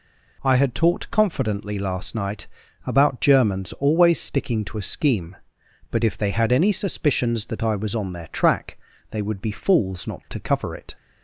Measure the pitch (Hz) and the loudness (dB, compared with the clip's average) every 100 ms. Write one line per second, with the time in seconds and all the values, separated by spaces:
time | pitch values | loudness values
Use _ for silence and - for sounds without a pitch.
0 | _ _ _ _ 131 127 135 - 170 175 | _ _ _ _ 0 2 0 2 2 2
1 | - - 208 - 107 101 98 104 98 92 | -2 0 0 0 -2 -2 -4 -4 -2 -2
2 | - 113 98 104 - - _ _ - 127 | -2 -2 -4 -4 -10 -16 _ _ 0 2
3 | 147 - - 139 110 95 92 - 139 165 | 2 2 4 4 4 0 -6 -2 0 4
4 | 175 165 - 139 - 113 101 107 - - | 4 4 0 -2 0 -2 -2 -4 -4 0
5 | 147 104 85 95 _ _ _ _ - 117 | 0 0 -4 -14 _ _ _ _ -4 0
6 | 110 - 101 98 113 123 196 196 208 - | 0 0 -2 0 2 2 2 0 -2 0
7 | 151 - 120 117 - 110 113 104 107 110 | 0 2 0 -2 -2 -2 -2 0 -2 -2
8 | 95 87 82 - 170 110 - - - _ | -4 -6 -8 0 2 2 -6 -20 -20 _
9 | _ 110 101 101 110 - - 175 95 95 | _ -4 -2 -2 -4 -4 2 2 2 -4
10 | - 95 _ 110 - 139 90 82 - - | -6 -8 _ -8 -2 -2 -2 -8 -12 -18
11 | _ _ | _ _